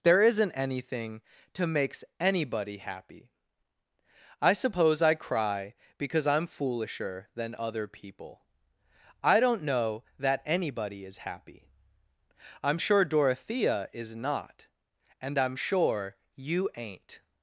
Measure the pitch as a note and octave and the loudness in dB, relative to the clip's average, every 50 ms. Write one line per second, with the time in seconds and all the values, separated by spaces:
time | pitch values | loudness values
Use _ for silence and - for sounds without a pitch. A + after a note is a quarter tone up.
0 | - E3+ F3 G3 G#3+ A#3 A3 G3+ G#3+ F3+ - C3+ C3+ C3+ C3 B2+ - - C3 A#2+ | 6 6 6 8 6 4 6 4 0 0 0 -4 -4 -2 -4 -6 -6 -6 -6 -6
1 | A2+ A2 A2 A2 _ _ - - _ _ _ - F#3 E3 D#3+ D3+ C#3 C3 - - | -6 -6 -10 -12 _ _ -20 -20 _ _ _ -2 -2 0 2 0 0 0 -2 -6
2 | - _ _ _ E3+ F#3+ G3 F3+ D3+ B2 A2+ A2 G2+ G2+ G#2 G2 - G#2 F#2+ F#2+ | -8 _ _ _ 0 0 2 0 -2 -2 -2 -4 -4 -4 -8 -8 -8 -10 -10 -10
3 | - _ E2 F2+ F2+ _ _ _ _ _ _ _ _ _ _ _ _ _ _ _ | -12 _ -20 -20 -20 _ _ _ _ _ _ _ _ _ _ _ _ _ _ _
4 | _ _ _ - - - - _ - E3+ G3+ - - B3 - F3+ E3 D#3+ D#3 D3 | _ _ _ -20 -20 -20 -8 _ 4 4 4 4 2 0 2 4 4 4 6 6
5 | E3 D#3 E3 D#3 - - C3 A2+ A2 G#2 G2+ G2 G2 G2+ - _ _ _ _ _ | 4 4 4 2 -2 -2 0 0 0 0 -2 -4 -6 -10 -14 _ _ _ _ _
6 | C#3+ C3+ - D#3+ C#3 D3 C#3+ D3+ F3 - - - D3 C3 B2 A#2+ A2 G#2 - - | -6 -2 -2 0 2 2 2 2 0 -4 -4 -2 -2 -2 0 -2 -4 -6 -6 -6
7 | G#2+ G2 F#2 F#2 G#2 _ _ A#2 A#2 A2+ A2+ - A2+ A2+ A2 A2+ G#2+ G#2 - - | -6 -6 -6 -8 -12 _ _ -8 -6 -6 -6 -6 -6 -4 -4 -4 -6 -6 -10 -16
8 | - G2 - - E2 D2+ - _ _ _ _ _ _ _ _ _ _ _ _ _ | -16 -16 -14 -14 -16 -16 -16 _ _ _ _ _ _ _ _ _ _ _ _ _
9 | - - - _ - D3+ F#3 A3+ B3 B3 A#3+ G3 D#3 D3 C3+ B2 A2+ A2 G#2+ A2+ | -20 -20 -16 _ 2 4 4 4 4 2 0 -2 -2 0 0 0 0 0 -4 -6
10 | _ _ _ - C3+ C3+ C3+ C3 - C#3+ E3 F#3 F#3 D3+ B2 A#2+ G#2+ G2+ G2+ G2 | _ _ _ -2 0 0 0 0 -2 -2 -2 0 0 -4 -4 -4 -6 -6 -8 -10
11 | G2 F#2+ F#2+ - - F#2+ F2+ F2+ _ F2 C#2 - _ _ _ _ _ _ _ _ | -12 -12 -12 -10 -10 -10 -10 -10 _ -18 -20 -20 _ _ _ _ _ _ _ _
12 | _ _ _ _ _ _ _ _ - - - - - C#3+ D3+ E3+ - - G#3 G3+ | _ _ _ _ _ _ _ _ -20 -20 -14 -2 -2 0 0 0 2 4 4 4
13 | F#3 D3 D#3 D3+ C#3+ C3 B2+ - - - A3+ C4 A3 C#3+ A2+ G2+ G2 - - A#2+ | 4 4 4 4 4 4 2 0 -4 -6 -2 0 2 2 2 0 -4 -6 -10 -10
14 | A#2 A2 A2 A2+ A#2+ C#3+ C#3+ A2 F2 - - - - _ _ _ _ _ _ _ | -10 -10 -10 -6 -4 -2 -2 -2 -6 -8 -18 -20 -20 _ _ _ _ _ _ _
15 | _ _ _ _ C#3 C#3 C#3+ C#3 C3 B2+ C3 C3 - - G3 F#3 E3+ C3+ A2+ G#2 | _ _ _ _ -8 -2 0 0 0 0 -2 -4 -4 0 2 2 2 2 2 -2
16 | G2 G2 - _ _ _ _ - C3 C#3+ E3 F3+ F#3+ - - A#2+ A#2+ G#2+ F#2+ - | -4 -8 -10 _ _ _ _ -14 -6 -2 -2 0 0 -2 -6 -8 -10 -10 -12 -16
17 | _ - - - _ _ _ _ | _ -18 -18 -18 _ _ _ _